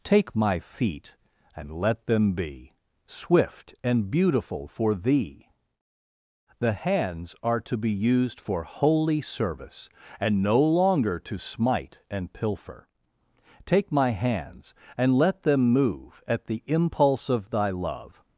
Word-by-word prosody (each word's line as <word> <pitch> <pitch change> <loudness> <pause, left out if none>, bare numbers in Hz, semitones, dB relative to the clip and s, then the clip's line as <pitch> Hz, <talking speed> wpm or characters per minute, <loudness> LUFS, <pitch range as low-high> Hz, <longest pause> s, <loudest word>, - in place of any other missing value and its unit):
Take 205 - +3
my 105 -5 +2
feet, 70 - -5 0.4
and 75 -1 -12
let 110 +7 -2
them 110 -4 +3
be 70 -8 -8 0.3
Swift - - 0
and 120 -5 +1
beautiful 135 - 0
for 110 +7 -1
Thee. 95 - -1 1.1
The 115 -2 +1
hands 95 - -2
are 115 0 +1
to 120 - -4
be 110 0 -1
used 120 +4 +1
for 85 - -4
holy 155 - +2
service, - - -6 0.3
and 105 -2 +1
no 110 +6 +4
longer 160 - +3
to - - -8
smite - - -2
and 95 -3 -6
pilfer. 105 -3 -6 0.8
Take 195 +1 +2
my 135 -4 +3
hands, 110 - -4 0.2
and 130 +1 +4
let 190 +7 +3
them 135 -6 +4
move 120 - 0
At 115 - -2
the 110 0 -5
impulse 145 -4 +2
of 115 -5 -1
Thy 105 -2 +1
love. 90 -2 -7
115 Hz, 135 wpm, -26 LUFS, 100-140 Hz, 1.1 s, no